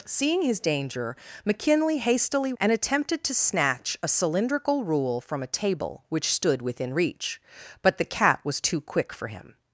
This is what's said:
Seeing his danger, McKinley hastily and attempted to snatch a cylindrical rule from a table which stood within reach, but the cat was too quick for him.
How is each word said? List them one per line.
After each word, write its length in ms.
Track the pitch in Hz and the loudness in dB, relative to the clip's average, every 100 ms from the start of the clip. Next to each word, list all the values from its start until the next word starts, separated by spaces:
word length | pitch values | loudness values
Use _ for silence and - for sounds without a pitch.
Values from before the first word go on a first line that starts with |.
Seeing 360 | - - 285 349 | -10 -2 0 2
his 180 | 294 208 | 0 0
danger, 560 | 165 143 135 123 117 120 - - | 0 0 -2 -4 -6 -6 -16 -6
McKinley 540 | 202 208 - 302 311 311 | -2 0 4 4 4 0
hastily 540 | 226 247 - 277 269 254 | 2 2 2 0 0 0
and 140 | 208 | 2
attempted 500 | 226 - 285 285 330 | 2 2 0 0 -2
to 100 | - | -2
snatch 600 | 262 - 185 139 127 - - | -2 0 2 2 0 -6 -6
a 60 | 160 | -4
cylindrical 760 | - 170 170 240 285 - 285 | 0 0 2 0 0 0 0
rule 360 | 196 151 131 120 | 2 0 2 -2
from 240 | - 147 | -4 -6
a 100 | 131 | -4
table 500 | - 202 165 82 69 _ | -2 -2 -2 -4 -8 _
which 240 | 160 - | -2 -2
stood 280 | - 185 131 | 0 2 2
within 320 | 123 120 127 | -2 -4 -2
reach, 460 | 143 165 - - - _ - - - | 0 0 -2 -8 -10 _ -20 -20 0
but 140 | 190 - | 0 2
the 80 | - | -6
cat 340 | - 202 131 | 2 2 2
was 160 | 143 - | -2 -4
too 220 | - 160 | -2 -4
quick 320 | - 170 - | -2 -2 -2
for 140 | - 113 | -8 -10
him. 280 | 101 - _ _ | -10 -16 _ _